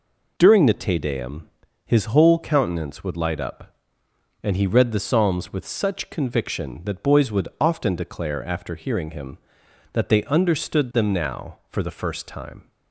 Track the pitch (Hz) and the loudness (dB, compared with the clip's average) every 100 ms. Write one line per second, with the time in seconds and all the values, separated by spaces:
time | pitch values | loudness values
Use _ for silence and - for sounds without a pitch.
0 | _ _ _ _ 185 220 135 101 - 85 | _ _ _ _ 6 8 6 2 0 0
1 | 73 67 62 78 80 _ _ _ _ 117 | -2 -4 -6 -10 -14 _ _ _ _ 0
2 | 107 127 165 165 - 147 98 85 76 - | 2 4 6 4 2 0 0 -2 -4 -6
3 | 95 85 82 76 64 - - _ _ _ | -8 -2 -2 -2 -6 -10 -20 _ _ _
4 | _ _ _ _ 107 92 98 113 123 107 | _ _ _ _ -2 0 2 4 4 0
5 | - 120 104 90 - 95 - - - 285 | 0 2 2 0 -4 -8 -8 -4 -4 -4
6 | - - 131 123 - - 71 64 90 98 | -10 -6 -2 -2 -4 -6 -8 -6 -8 -4
7 | 139 143 127 101 85 _ 151 165 110 87 | 2 4 4 -2 -2 _ -2 0 -2 -2
8 | 87 - 80 71 65 87 - 82 - 110 | -6 -6 -4 -4 -4 -6 -6 -8 -4 -4
9 | 78 78 67 73 _ _ _ _ _ - | -4 -8 -10 -14 _ _ _ _ _ -4
10 | - 107 - 156 185 156 - 151 127 120 | 2 0 2 0 2 0 0 -2 0 0
11 | 104 95 73 50 67 - _ - 85 - | 0 0 -2 -6 -12 -16 _ -4 -4 -4
12 | 87 - - - - - _ _ _ | -6 -6 -12 -12 -12 -16 _ _ _